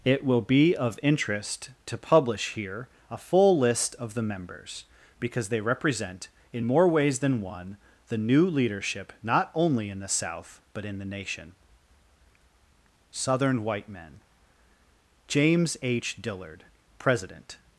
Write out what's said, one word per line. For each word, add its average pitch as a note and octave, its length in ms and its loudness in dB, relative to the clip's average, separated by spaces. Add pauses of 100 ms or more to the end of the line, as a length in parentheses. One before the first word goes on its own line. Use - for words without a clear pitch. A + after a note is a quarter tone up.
It C3+ 220 2
will B2+ 160 4
be D3 340 4
of A#2+ 280 -2
interest B2 640 -2 (160)
to A#2 120 -8
publish A#2+ 560 2
here G#2 360 -8 (200)
a A#2 80 -10
full F#3+ 400 4
list A#2+ 380 2
of A2+ 180 -8
the A#2+ 80 -4
members, G2 640 -10 (340)
because A#2 300 -4
they A2+ 120 0
represent, G#2+ 640 -2 (240)
in A#2 140 -4
more D3 240 4
ways C#3+ 320 2
than C3+ 220 0
one, F#2 360 -10 (300)
the A2+ 100 -4
new C3 300 4
leadership G#2 760 -2
not B2+ 320 0
only C#3 360 2
in G2 100 -10
the G2 80 -10
South, E2+ 520 -6 (140)
but G#2 120 -8
in G2+ 140 -8
the G2 60 -8
nation: F#2+ 460 -10 (1600)
Southern C3 520 0
white G#2 240 -4
men: E2 340 -16 (1040)
James D#3+ 560 2
H. B2 360 -2
Dillard, F#2 440 -10 (340)
President. G2 640 -2 (180)